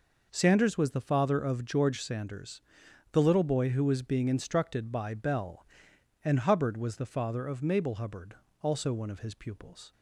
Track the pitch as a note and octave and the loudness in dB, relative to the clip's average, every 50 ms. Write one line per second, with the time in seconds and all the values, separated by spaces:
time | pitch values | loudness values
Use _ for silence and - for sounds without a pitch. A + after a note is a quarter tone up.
0 | _ _ _ _ _ _ - - - F3 F#3+ G#3+ A#3 A3 - - D#3 C3+ - C3 | _ _ _ _ _ _ -4 4 6 6 6 6 4 2 2 0 0 0 0 -6
1 | - - D3 C#3 C#3 C3+ C#3+ C#3+ C#3 C#3 C3 A#2+ B2 - - C#3+ C#3+ C#3 B2+ - | -2 0 2 2 2 2 0 0 0 -2 -4 -4 -6 -2 0 2 2 2 0 -2
2 | - - B2 G#2+ G#2 G2 G2+ G2 - - - - _ _ _ - - - - - | -8 -8 -6 -6 -6 -8 -10 -12 -14 -16 -18 -20 _ _ _ -20 -20 -20 -20 -20
3 | _ _ - D#3 D3 D#3 F3 F#3+ E3+ C#3+ C3+ B2+ B2+ C3 B2+ C3+ C#3+ C#3 C3+ C3 | _ _ 2 4 6 6 6 4 4 4 2 2 2 2 2 2 2 2 2 0
4 | B2+ - C#3 B2+ B2+ B2+ C3 B2+ - - - E3 D#3+ - - B2 A2+ A2+ A#2+ A#2+ | 0 -2 0 0 2 2 0 0 -2 -2 -2 -2 -2 -2 -6 -8 -6 -4 -6 -6
5 | G#2 G#2+ A2 G#2+ G#2+ C#3+ C#3+ B2 G2 F2 E2+ - _ _ - - - - _ _ | -4 -6 -8 -4 -2 -2 -2 -2 -4 -8 -12 -18 _ _ -20 -20 -20 -20 _ _
6 | _ _ _ _ _ D#3 C#3+ C3 A2+ E3+ G#3 F3 C#3+ A#2 G#2+ A2+ A#2 A#2+ A2 - | _ _ _ _ _ 2 2 2 4 4 2 4 2 -2 0 -2 -6 -6 -4 -6
7 | B2+ - - C#3 A#2+ A2+ A2+ B2 B2+ C#3 C#3 B2 C#3+ D#3+ F#3 G3+ F#3 C3+ A2+ F#2+ | -10 -6 -4 -4 -2 -2 -4 -4 -6 -6 -6 -4 -2 0 0 0 0 -2 -4 -4
8 | A#2 G#2+ G#2 F#2 F2 G2+ - - _ _ _ _ - D3+ D3+ C#3 - C#3+ A#2+ A2 | -6 -8 -8 -12 -14 -16 -20 -20 _ _ _ _ -2 -2 -2 0 -2 -2 -2 -2
9 | A2 G#2 G2+ - - A2+ - _ - A2+ G2+ - - - F2 - - - _ _ | -4 -6 -8 -8 -8 -10 -10 _ -12 -12 -12 -12 -16 -20 -18 -20 -20 -20 _ _